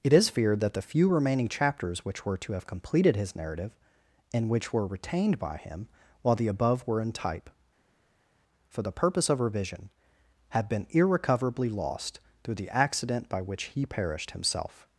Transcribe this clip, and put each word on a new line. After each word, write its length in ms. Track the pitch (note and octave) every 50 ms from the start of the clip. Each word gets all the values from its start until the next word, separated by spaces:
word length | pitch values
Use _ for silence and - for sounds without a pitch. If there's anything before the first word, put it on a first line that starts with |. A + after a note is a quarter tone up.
| -
It 100 | C3+ C#3+
is 160 | E3+ A3 -
feared 320 | - B2 A2+ G#2+ G#2+ G#2
that 120 | G#2+ G#2 -
the 80 | G2
few 280 | - - - D3+ F3 F#3+
remaining 400 | F3+ D#3 C#3 C3+ C3+ C3 A#2+ A2
chapters 580 | - - C#3+ C#3+ C#3+ - - F2 F2 - -
which 180 | G2 F#2+ - -
were 140 | G#2 F#2+ F#2
to 160 | - - G#2
have 120 | F2+ -
completed 500 | - F#2 F2+ - - - E3 F#3+ F3+ A#2
his 200 | G2+ G2+ F#2 -
narrative, 360 | - D#2+ D#2+ D#2+ E2 F#2 A2 - _ _ _ _ _ _ _ _ _ _ _
and 160 | - A#2+ A2+ A2
which 240 | A#2 A2+ - -
were 140 | - A2+ G2+
retained 520 | F#2 G2 F#2+ - - - F3+ G3+ G#3+ F3 -
by 200 | - D2+ D#2 D#2
him, 300 | - - D#2 F2+ A2 - _ _ _ _ _ _
while 140 | - A#2+ A#2+
the 120 | A2+ A#2 A2
above 380 | G2 G2+ A#2+ A#2 B2 B2 -
were 160 | - A2 A2
in 100 | A2 A2+
type, 380 | A2+ - - F2 D#2+ D2+ _ - _ _ _ _ _ _ _ _ _ _ _ _ _ _ _ _ _ _ _ _ _ _ _
for 140 | _ - -
the 100 | G2+ G2+
purpose 360 | - - - F3+ F3+ F#3 E3
of 120 | - D3 B2+
revision, 500 | A#2+ A#2 G#2 G#2 G2 - - - G2 G2+ _ _ _ _ _ _ _ _ _ _ _ _
have 200 | - A#2 G#2+ G#2+
been 160 | A#2 G#2 F#2+ -
irrecoverably 800 | - D#3+ F3 F#3+ F#3 E3 - - C3 A#2+ C3 B2+ A#2+ - B2+
lost 520 | A#2 G#2+ G2+ E2 C2+ - - - - - - _ _ _ _ _
through 100 | - A2
the 160 | F#2+ G2 -
accident 580 | - B2 C#3 C#3 - - - A#2+ A#2+ A#2+ -
by 140 | _ - F#2+
which 220 | F#2 F#2+ G2 F#2 -
he 220 | - - C#3+ C#3
perished 480 | - - - G2 E2 D#2 D#2 - -
himself. 540 | - F#2 F#2 - - E2+ - - - - - _ _